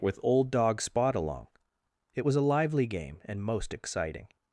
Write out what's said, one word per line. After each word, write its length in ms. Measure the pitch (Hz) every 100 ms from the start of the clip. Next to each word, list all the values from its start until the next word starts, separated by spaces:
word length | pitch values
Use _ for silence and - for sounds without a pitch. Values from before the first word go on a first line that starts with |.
With 160 | 98 -
old 260 | 120 127 131
dog 320 | 127 113 110
Spot 340 | - 120 131
along 340 | 113 78 65 58 _ _ _ _ _ _
it 100 | -
was 140 | 143 143
a 100 | 143
lively 400 | 143 160 151 120
game 320 | 92 71 78
and 180 | - 101
most 300 | 104 110 -
exciting. 560 | - - 95 80 58 - _ _